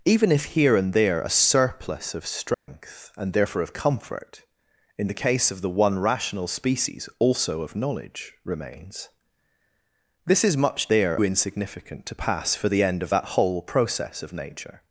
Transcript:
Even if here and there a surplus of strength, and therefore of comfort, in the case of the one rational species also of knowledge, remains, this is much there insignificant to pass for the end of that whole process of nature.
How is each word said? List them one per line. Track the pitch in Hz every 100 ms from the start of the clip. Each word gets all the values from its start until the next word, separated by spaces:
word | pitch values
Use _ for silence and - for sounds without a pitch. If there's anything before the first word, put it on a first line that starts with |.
Even | - 214 214
if | 147
here | - 160 143
and | 104 95
there | 107 104 85
a | -
surplus | - - 135 127 - - 90 -
of | 85
strength, | - - - - - 69 - - - -
and | 95
therefore | 87 101 92
of | 82
comfort, | - 147 127 - - - - _ _ _ _ _ -
in |
the | 101
case | 101 127 127 -
of | 95
the | 92
one | 92 104 95
rational | 101 123 - 104 90
species | - 131 131 - - - _
also | 123 127 - 80
of | 78
knowledge, | 104 135 101 - - - _
remains, | - 82 67 65 92 - - _ _ _ _ _ _ _ _ _ _ _
this | - 185
is | 214 143
much | 139 - -
there | 110 92 82
insignificant | 101 95 98 104 101 - - 71
to | -
pass | - - 87 -
for | - 104
the | 98
end | 95 90
of | 85
that | 95
whole | - - 95 90
process | - 135 113 - - -
of | 76
nature. | 82 73 73 - - _